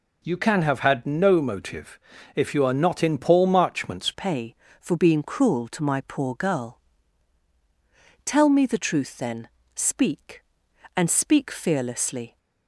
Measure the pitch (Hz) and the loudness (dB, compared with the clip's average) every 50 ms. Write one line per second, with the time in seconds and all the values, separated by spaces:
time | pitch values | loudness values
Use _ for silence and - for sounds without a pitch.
0 | _ _ _ _ _ 160 175 175 - 226 214 190 160 151 135 - - 139 139 127 | _ _ _ _ _ -8 -6 0 0 2 2 2 2 0 0 2 2 0 0 0
1 | - 143 147 160 190 202 190 170 147 123 101 92 - - - 78 76 - - _ | -2 -4 -2 2 4 4 4 4 2 -2 -6 -6 -8 -10 -12 -14 -14 -16 -20 _
2 | _ _ - - - - _ 160 131 - - 147 135 127 127 139 160 180 160 - | _ _ -20 -20 -20 -8 _ -4 -4 0 2 2 2 2 2 2 2 0 2 0
3 | 170 160 156 131 - - 170 180 185 185 185 185 170 139 - - - - 92 90 | 0 -2 -2 -2 4 4 4 6 6 4 4 2 2 0 -2 -10 -10 -10 -10 -8
4 | - - - - - 196 165 127 113 113 _ _ _ _ - _ _ - 180 156 | -8 -8 -8 -6 -6 -4 -4 -4 -6 -10 _ _ _ _ -20 _ _ -4 0 4
5 | 185 170 160 151 147 - - - 277 240 151 120 120 113 - - 156 143 139 135 | 4 4 4 4 -2 -6 -2 0 2 2 2 0 -4 -8 -8 -4 -2 -2 -2 -4
6 | - - - - 139 127 120 _ - 196 185 139 117 113 120 _ _ _ _ _ | -6 -8 -6 -6 -4 -4 -4 _ -4 -4 -2 -4 -6 -10 -16 _ _ _ _ _
7 | _ _ _ _ _ _ _ _ _ _ _ _ _ _ _ _ _ _ _ _ | _ _ _ _ _ _ _ _ _ _ _ _ _ _ _ _ _ _ _ _
8 | _ _ _ _ _ - - 294 302 294 277 277 277 - - 196 - - - 147 | _ _ _ _ _ 0 2 4 4 6 6 4 2 0 -2 -4 -4 -2 -2 -2
9 | 127 - - - 135 120 117 113 113 _ _ _ _ _ _ - - - - - | -2 -4 -8 -8 -8 -6 -6 -8 -12 _ _ _ _ _ _ -6 -6 -6 0 0
10 | 180 175 139 _ _ - - - _ _ _ _ _ _ _ _ - - _ 185 | 0 0 0 _ _ -20 -20 -20 _ _ _ _ _ _ _ _ -20 -8 _ -2
11 | 175 165 - - - _ 311 294 - - - - - - 156 139 123 120 120 - | 0 0 0 -2 2 _ 2 2 2 -2 -16 -6 -2 -2 -2 -2 -2 -6 -6 -6
12 | - - 143 127 117 113 _ _ _ _ _ _ _ | -6 -6 -6 -8 -10 -12 _ _ _ _ _ _ _